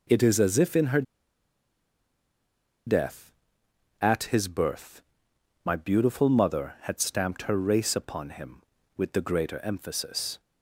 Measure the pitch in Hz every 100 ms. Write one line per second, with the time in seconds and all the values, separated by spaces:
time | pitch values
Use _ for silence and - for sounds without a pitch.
0 | _ 117 120 107 98 107 170 165 147 143
1 | 135 _ _ _ _ _ _ _ _ _
2 | _ _ _ _ _ _ _ _ - 98
3 | 69 - - _ _ _ _ _ _ _
4 | 104 113 - 117 98 87 78 - - -
5 | _ _ _ _ _ _ 87 85 87 101
6 | 120 - 139 127 92 78 69 - - -
7 | - - 92 92 - 101 95 107 110 -
8 | - 80 71 - 67 64 _ _ _ -
9 | 95 98 90 87 80 78 107 101 - -
10 | - - - - _ _